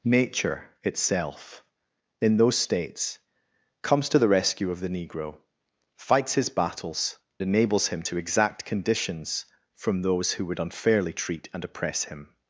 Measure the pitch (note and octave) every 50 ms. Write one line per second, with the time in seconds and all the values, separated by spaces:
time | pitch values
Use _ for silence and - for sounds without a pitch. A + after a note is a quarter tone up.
0 | _ A#2 B2 B2 C3 B2+ - - - F2 C#2+ - - - _ _ - G2 - -
1 | - - G2+ F2+ D#2+ D2+ C#2 - - - - - _ _ _ _ _ _ _ _
2 | _ _ _ _ A2+ A2 A2 G#2+ A2+ B2 B2 - - - G#2 F2+ E2 - - -
3 | - - - - _ _ _ _ _ _ _ _ _ _ _ _ - - C#3+ C#3+
4 | C#3 - - C#3+ A#2+ G2+ G2 F#2+ F#2 - - - G2+ F2+ F2 F2 F#2 F2+ F#2 F2+
5 | E2+ D#2 - E2 D2+ D#2 D#2 - _ _ _ _ _ _ _ _ _ _ _ -
6 | - - C3+ C#3 C3+ - - C#3+ B2 - - F#2 F2 E2+ - - - E2+ D#2 -
7 | - - - _ _ _ _ _ F#2+ F#2+ G2 G#2+ A#2 G#2+ G#2 G2 - - - E2
8 | E2 - F2 F2 E2+ E2+ - A2 G#2+ G#2 - - - - A2+ G2+ F2 A2 A2+ -
9 | - - F2 D#2+ D2+ - - - - _ _ _ _ _ _ _ - A2+ G2 F#2
10 | F2+ F#2 F#2 F2+ F2+ - - - G2 E2+ F2 E2+ E2 F2 - - - A#2 A2 G#2
11 | F#2 E2+ D#2+ - - - F2 D#2 - - - F2+ E2+ - _ - - D#2 - -
12 | - - D#2+ D2 D2 - _ _ _